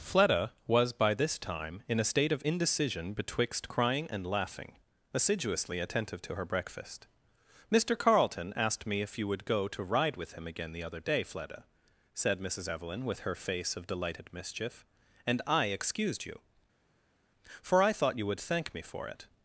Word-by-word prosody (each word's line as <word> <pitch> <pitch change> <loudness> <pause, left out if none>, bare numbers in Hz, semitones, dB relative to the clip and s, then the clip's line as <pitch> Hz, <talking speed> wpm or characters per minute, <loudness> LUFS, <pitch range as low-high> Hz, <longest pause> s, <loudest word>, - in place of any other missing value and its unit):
Fleda 190 - +5 0.2
was 120 +1 +5
by 110 -3 +3
this 150 +7 +1
time 85 +4 -7
in 115 -1 +1
a 110 -1 +5
state 145 +5 +4
of 145 - -3
indecision 150 - +1
betwixt 120 +3 -1
crying 125 +6 +1
and 105 -5 -5
laughing, 95 +1 -4 0.3
assiduously 205 -1 +2
attentive - - -3
to - - -7
her - - -4
breakfast. - - -6 0.6
"Mister 230 +1 +5
Carleton 150 - +4
asked 110 -1 +1
me 100 -1 0
if 105 +3 -7
you 105 - -1
would 100 +1 -3
go 100 -2 +1
to 100 - -7
ride 150 - +2
with 85 -2 -9
him 85 0 -12
again 80 0 -7
the 85 0 -7
other 80 - -8
day, - - +1
Fleda," - - -10 0.5
said 100 -1 +2
Missus 95 0 -4
Evelyn, 85 +9 -6
with - - -3
her - - -3
face 90 -2 -2
of 85 - -11
delighted 90 -4 -5
mischief, - - -7 0.4
"and 120 +1 +2
I 155 -4 +4
excused 150 - 0
you; - - -12 1.2
for 185 0 +6
I 210 - +6
thought 210 - +1
you 105 - -2
would 100 - -2
thank 170 -1 -2
me - - -7
for - - -9
it." - - -13
110 Hz, 180 wpm, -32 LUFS, 90-150 Hz, 1.2 s, for